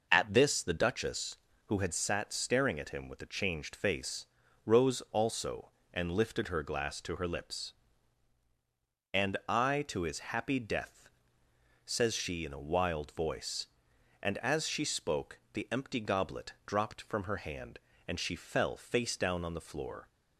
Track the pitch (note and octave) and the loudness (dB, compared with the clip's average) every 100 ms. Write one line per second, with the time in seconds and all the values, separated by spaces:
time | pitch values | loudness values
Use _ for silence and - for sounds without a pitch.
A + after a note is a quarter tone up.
0 | _ F2 G#2 G#2 C#3+ - - E2 A#2 - | _ 6 8 6 6 4 0 2 2 2
1 | C#2+ B1 - - _ _ - G2+ F#2+ - | -4 -4 -8 -10 _ _ -2 0 0 0
2 | - G2+ - - - B2 C3+ D#2 C2+ C#2+ | 0 0 0 -4 2 2 2 -2 -6 -8
3 | C2 C2 D2 - G2 D#2+ C#2 - G#2 D2 | -8 -10 -8 -2 0 0 -6 0 0 0
4 | - - - _ _ _ - A2+ C3 A#2+ | -4 -8 -12 _ _ _ 6 8 8 2
5 | - G#2+ A2+ - C#2+ A#1 - _ _ - | -2 2 2 0 -4 -6 -12 _ _ -2
6 | F2 F2+ A2 - - E2+ C#2+ D2 C#2+ - | 0 2 2 0 -2 -2 -2 -2 -2 -6
7 | - E2 F2+ E2+ - - - _ _ _ | -6 -4 -2 -4 -6 -10 -12 _ _ _
8 | _ _ _ _ _ _ _ _ _ _ | _ _ _ _ _ _ _ _ _ _
9 | _ F#2+ G2 G2 - A2 C3 C#3+ D3 G2+ | _ 0 2 -2 0 2 2 0 -2 -2
10 | E2 - - A2+ - C3+ A2 D#2+ - - | -2 -4 -6 -6 -2 -2 0 -4 -4 -16
11 | - _ _ _ _ _ _ _ - - | -20 _ _ _ _ _ _ _ -8 0
12 | A#2+ - - E2+ D2+ C#2 D2 F2 F2+ D#2+ | 2 0 -2 -4 -4 -6 0 2 4 0
13 | D2+ - D#2+ C2+ - - - _ _ _ | -4 -2 -2 -2 -6 -8 -10 _ _ _
14 | _ _ G2+ G2 A#2+ D#3 D#3 - D3+ - | _ _ -4 -2 0 0 0 -2 -2 -2
15 | - D2 - - _ - - A#2+ C3+ B2+ | 0 0 -2 -18 _ -6 -2 -4 -2 -4
16 | G#2+ G2 F2 B1 - - - G2+ A2 - | 0 0 0 -4 -12 -16 -2 0 0 -6
17 | - G#2+ F#2+ G2 - C#2 A#1+ - _ _ | -6 -4 -2 -4 -4 -8 -10 -16 _ _
18 | - F2 - E2+ - C3+ E2+ A#1 - B2 | -6 -4 -4 -6 -2 0 0 -2 0 0
19 | A#2 - F#2+ F2+ E2+ E2 - D2 B1+ A1 | 0 0 0 0 -2 -6 -6 -6 -6 -8
20 | - _ _ | -14 _ _